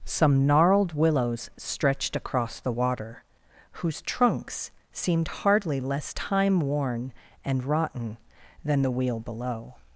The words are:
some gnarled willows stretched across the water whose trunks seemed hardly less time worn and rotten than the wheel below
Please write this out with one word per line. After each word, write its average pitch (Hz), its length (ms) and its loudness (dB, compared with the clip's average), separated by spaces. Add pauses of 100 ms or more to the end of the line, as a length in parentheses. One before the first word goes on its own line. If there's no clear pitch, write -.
some 139 420 4
gnarled 175 460 4
willows 143 640 0
stretched - 580 -2
across 123 440 -2
the 131 120 -2
water 120 540 -2 (460)
whose - 320 -4
trunks - 680 -2 (220)
seemed 165 340 0
hardly 196 540 0
less 139 340 -4
time 196 480 0
worn 135 520 -2 (320)
and 131 200 0
rotten 131 540 -2 (440)
than 143 200 2
the 131 80 2
wheel 123 280 0
below 117 580 -6 (180)